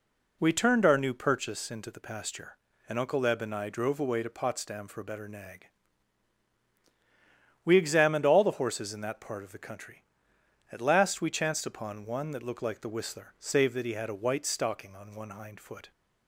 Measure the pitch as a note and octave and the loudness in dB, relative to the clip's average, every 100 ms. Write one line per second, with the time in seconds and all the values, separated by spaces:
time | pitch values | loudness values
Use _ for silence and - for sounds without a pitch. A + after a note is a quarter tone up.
0 | _ _ _ _ D#3+ D#3+ A#3 A#3+ F#3 C#3 | _ _ _ _ 0 4 4 6 6 6
1 | C3+ B2 - C3 - G#2 - A2+ G#2 - | 2 0 0 0 -2 -8 -10 -10 -12 -14
2 | - A2 - - - - _ _ - A2+ | -12 -10 -10 -10 -16 -20 _ _ -6 -4
3 | B2+ C#3+ A#2+ A2+ G#2+ G#2 G#2 A2 B2 C#3+ | -2 0 2 0 -2 -6 -6 -2 -2 0
4 | C#3 A#2 A2+ - B2+ - - G#2 G2+ - | -2 -2 -4 -4 -4 -4 -8 -10 -10 -12
5 | G2+ G#2+ G#2 G#2 F#2 F#2 - _ _ _ | -10 -10 -12 -14 -16 -18 -20 _ _ _
6 | _ _ _ _ _ _ _ _ _ _ | _ _ _ _ _ _ _ _ _ _
7 | _ _ _ _ _ _ E3 F#3 D#3 D#3+ | _ _ _ _ _ _ 6 6 8 6
8 | D3+ D3+ C#3+ E3+ G3+ - B2 - G#2 G#2 | 6 6 8 8 6 0 -4 -4 -8 -8
9 | G#2+ - - G#2 G2 G2 - G#2 - - | -8 -10 -10 -12 -12 -16 -14 -14 -16 -20
10 | _ _ _ _ _ _ _ - B2+ F3 | _ _ _ _ _ _ _ -2 4 4
11 | F#3+ - E3 - D#3 D#3 - - G#2+ G#2 | 4 0 -4 -2 -2 -2 -6 -8 -10 -10
12 | G#2 B2 D#3 C3+ A#2+ A#2 A#2+ G#2 A#2 A2 | -8 -6 -6 -8 -8 -4 -6 -4 -6 -6
13 | - - - _ - C#3+ C3+ B2 A#2+ G#2+ | -8 -12 -18 _ 0 4 4 2 -6 -6
14 | A2 G2 A#2 C#3+ - - A#2+ G#2 G2 F#2+ | -6 -2 -2 -2 -4 -2 -2 -4 -12 -20
15 | G#2 G#2+ G#2+ G2 G#2+ G#2+ - G#2+ - _ | -16 -14 -14 -14 -16 -18 -16 -16 -16 _
16 | _ _ | _ _